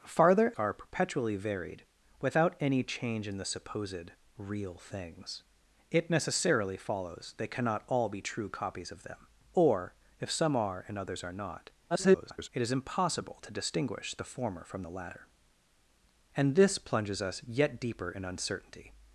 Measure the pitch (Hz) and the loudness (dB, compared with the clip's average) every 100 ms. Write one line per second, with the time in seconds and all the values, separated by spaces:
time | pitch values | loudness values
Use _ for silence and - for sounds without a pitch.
0 | - - 165 196 233 - 107 - - - | -2 6 8 8 4 2 0 0 -8 -2
1 | 185 147 113 101 104 98 82 95 - _ | 0 0 0 0 -2 -2 -6 -12 -18 _
2 | _ _ 135 160 170 - 143 131 - - | _ _ 0 4 2 2 2 2 0 -4
3 | 120 113 104 98 90 92 - 107 101 92 | -2 -2 -4 -6 -6 -8 -6 -6 -4 -6
4 | 85 - _ - 101 104 95 87 - 101 | -12 -20 _ -12 -6 -4 -6 -10 -10 -10
5 | 87 80 - - _ _ _ _ _ 165 | -8 -12 -12 -12 _ _ _ _ _ 0
6 | 165 160 - - 185 131 98 95 - 101 | 4 0 2 0 4 4 2 -4 -4 -4
7 | 90 85 - - 110 - 120 104 - 127 | -4 -10 -14 -6 -6 0 0 0 0 0
8 | 110 98 - - 101 - 98 92 87 85 | 0 -2 -6 -6 -6 -4 -6 -6 -12 -12
9 | 92 - - _ _ 190 160 98 90 _ | -14 -16 -18 _ _ 4 6 6 0 _
10 | _ _ 127 - 160 131 104 92 - 101 | _ _ -6 0 2 2 0 -2 -8 -8
11 | 95 90 90 92 98 - - _ _ - | -6 -6 -6 -8 -8 -10 -16 _ _ 2
12 | 190 185 - - - 135 117 131 - - | 6 6 4 -12 -8 -2 0 -2 -2 0
13 | - - 95 - - 104 - 165 143 - | 0 0 -6 -14 -12 -6 -4 -2 -2 -4
14 | - - 101 - 120 90 - 95 85 92 | -8 -8 -10 -4 -4 -4 -8 -8 -8 -8
15 | 87 - - _ _ _ _ _ _ _ | -10 -12 -20 _ _ _ _ _ _ _
16 | _ _ _ - 139 143 196 - - 113 | _ _ _ 2 4 8 6 4 0 0
17 | 104 95 98 - 123 117 147 123 120 110 | 0 -2 -2 -4 -4 0 0 0 -6 -4
18 | 90 98 92 92 - 92 - - - - | -6 -6 -6 -6 -4 -6 -8 -20 -20 -20
19 | - | -20